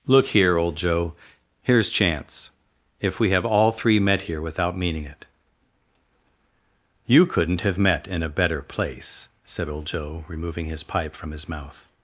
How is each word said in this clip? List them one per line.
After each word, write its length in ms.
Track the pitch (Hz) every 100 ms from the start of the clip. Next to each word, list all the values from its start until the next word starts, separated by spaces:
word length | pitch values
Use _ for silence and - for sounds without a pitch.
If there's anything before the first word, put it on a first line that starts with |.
| -
Look 200 | 135 -
here, 300 | 107 92 85
old 200 | 85 80
Joe, 360 | 87 85 82 - - _ _ _
here's 280 | - 123 104
chance! 600 | - 95 76 - - - _ _ _ _ _
If 200 | 98 -
we 100 | 104
have 160 | 95
all 260 | 113 107 110
three 280 | 110 117 107
met 240 | 98 98
here 180 | - 80
without 360 | 80 78 87 90
meaning 280 | 90 80
it!" 200 | 73 71 - _ _ _ _ _ _ _ _ _ _ _ _ _ _ _ _ _
"You 200 | - 131 180
couldn't 340 | - 82 90
have 160 | 104 92
met 300 | 98 82 -
in 160 | 90
a 60 | 80
better 340 | 76 87 76
place," 640 | - - 82 64 - - - _
said 240 | - - 76
old 180 | 76 78
Joe, 380 | 82 73 80 78
removing 400 | 80 85 82 80
his 160 | 78
pipe 320 | - 90 78 -
from 160 | 80
his 180 | 76 -
mouth. 380 | 76 71 - - _